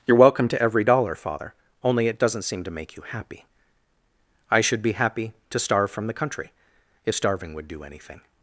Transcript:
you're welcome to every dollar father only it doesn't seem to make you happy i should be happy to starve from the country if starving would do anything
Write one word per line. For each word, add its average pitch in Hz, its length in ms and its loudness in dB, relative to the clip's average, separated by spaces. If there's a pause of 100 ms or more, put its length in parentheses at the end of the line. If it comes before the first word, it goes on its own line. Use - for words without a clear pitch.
you're 120 100 6
welcome 127 320 8
to - 120 0
every 113 220 2
dollar 117 320 2
father - 380 -10 (300)
only 120 240 2
it 113 120 -4
doesn't 113 220 0
seem 95 220 -8
to 85 80 -10
make 80 240 -12
you 101 80 -16
happy - 440 -12 (1000)
i 113 120 4
should 110 200 -2
be 110 120 0
happy 113 400 -4 (160)
to 123 100 -4
starve 101 320 0
from 107 160 -8
the 113 60 -6
country - 400 -8 (520)
if 110 100 -2
starving 90 400 -4
would 78 140 -12
do 76 160 -12
anything 73 380 -18 (220)